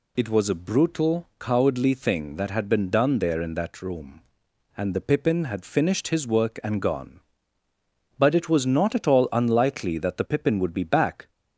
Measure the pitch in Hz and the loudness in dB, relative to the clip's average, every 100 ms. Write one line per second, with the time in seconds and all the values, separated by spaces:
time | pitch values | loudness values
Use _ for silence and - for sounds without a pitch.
0 | _ - 110 110 101 87 90 117 165 - | _ -4 0 0 2 -4 0 2 2 0
1 | 160 170 - _ - 123 135 123 135 131 | -2 -2 -8 _ -2 2 2 2 0 0
2 | - 87 76 76 98 107 101 107 95 107 | -2 -2 -4 -6 -4 -4 0 0 2 2
3 | 131 127 87 82 85 82 85 - 95 85 | 2 0 0 -2 -4 -6 -8 -8 -10 -8
4 | 69 - _ _ _ _ _ - 101 92 | -12 -20 _ _ _ _ _ -6 -4 -4
5 | - 143 165 170 147 101 - 147 165 190 | 0 0 2 -2 -4 -8 -4 0 0 0
6 | - 160 131 110 113 - 107 104 98 73 | -2 -4 0 0 0 -4 -6 -2 -2 -4
7 | 65 67 _ _ _ _ _ _ _ _ | -10 -20 _ _ _ _ _ _ _ _
8 | _ - 139 165 165 160 127 135 208 240 | _ 2 2 2 2 0 2 2 2 0
9 | - 131 123 117 120 117 131 - 95 82 | 2 4 4 0 2 2 2 -2 -6 -2
10 | 87 - - 151 135 104 90 87 82 156 | -4 -4 -4 -2 0 0 -2 -2 0 0
11 | 151 - - _ _ | 0 -6 -20 _ _